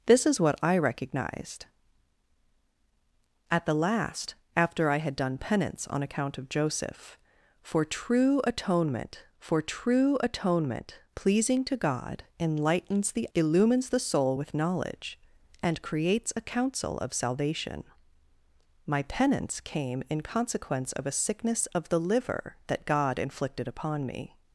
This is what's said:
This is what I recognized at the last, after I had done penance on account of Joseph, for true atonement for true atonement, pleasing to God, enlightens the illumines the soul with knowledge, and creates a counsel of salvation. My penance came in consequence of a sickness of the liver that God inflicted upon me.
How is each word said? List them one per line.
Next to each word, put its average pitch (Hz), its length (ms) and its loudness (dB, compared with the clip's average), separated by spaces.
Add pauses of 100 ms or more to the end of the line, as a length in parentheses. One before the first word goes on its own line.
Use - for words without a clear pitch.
This 247 180 8
is 285 160 4
what 151 220 4
I 175 140 4
recognized - 880 -2 (1900)
at 170 120 0
the 160 80 2
last, 170 600 0 (200)
after 165 340 2
I 143 100 2
had 156 140 -2
done 131 240 -2
penance - 500 -2
on 139 140 -2
account 139 360 -4
of 131 100 -10
Joseph, - 720 -4 (440)
for 160 220 0
true 254 600 2
atonement 170 800 0 (140)
for 160 220 0
true 262 600 2
atonement, 170 800 -2 (160)
pleasing 226 480 4
to 262 120 -2
God, 143 460 -2 (160)
enlightens 165 720 0
the 226 260 -2
illumines 202 540 4
the 254 100 0
soul 131 360 2
with 143 200 -6
knowledge, 156 640 -4 (440)
and 165 200 0
creates 170 520 0
a 226 60 -4
counsel - 580 -2
of - 140 -6
salvation. 127 720 -4 (1000)
My 143 160 0
penance - 580 0
came 131 480 -6
in 156 140 -2
consequence 147 680 -4
of 143 120 -6
a 143 60 -4
sickness - 560 -2
of - 240 -4
the 170 100 2
liver - 540 -2 (120)
that - 200 -4
God 143 320 0
inflicted 127 500 -6
upon 147 380 -4
me. - 300 -10 (180)